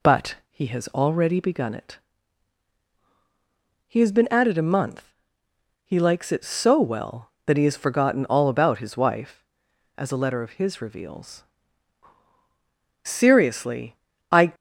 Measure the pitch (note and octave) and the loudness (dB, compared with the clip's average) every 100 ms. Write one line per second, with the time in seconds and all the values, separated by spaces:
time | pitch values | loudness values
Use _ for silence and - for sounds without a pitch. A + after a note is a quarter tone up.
0 | D#3+ B2 - - _ _ C3+ B2 - C3+ | 4 2 0 -16 _ _ -8 -8 -8 -2
1 | C#3+ E3 E3 F3+ F#3 E3+ A#2 A#2 - - | -2 0 -2 -2 -4 -6 -8 -8 -16 -20
2 | _ _ _ _ _ _ _ _ _ _ | _ _ _ _ _ _ _ _ _ _
3 | _ _ _ _ _ _ _ _ _ A#3 | _ _ _ _ _ _ _ _ _ 2
4 | A3+ G#3 A#3 A#3+ B3 E3 D#3+ F#3+ B2 - | 2 2 2 2 2 0 0 0 -2 -8
5 | _ _ _ _ _ _ _ _ _ F3 | _ _ _ _ _ _ _ _ _ 0
6 | E3+ F3 - E3+ - - A#3 D4 D#3+ A2 | 0 0 -4 -6 -6 0 2 4 2 -2
7 | G#2 A#2+ - _ - D3 D3 C#3+ C#3+ C3 | -8 -12 -18 _ -2 2 2 0 -4 0
8 | C3+ C3+ C3 C3 C#3+ B2 D#3 A2 A2 - | 0 -2 0 2 2 2 0 0 -8 -2
9 | B2+ A2 C3+ - _ _ _ _ _ - | -2 -2 -12 -20 _ _ _ _ _ -12
10 | C#3 C3 C3+ B2 A#2 - F#3+ - A2 G#2 | -8 -4 -4 -4 -10 -6 -6 -6 -12 -12
11 | E2 D2 - - _ _ _ _ _ _ | -14 -16 -18 -20 _ _ _ _ _ _
12 | _ _ _ _ _ _ _ _ _ _ | _ _ _ _ _ _ _ _ _ _
13 | - - A#3+ C4 C#3 - A#2+ A#2+ A#2 _ | -12 2 6 6 4 -2 -10 -10 -12 _
14 | _ _ _ E3+ F3 - | _ _ _ 4 4 2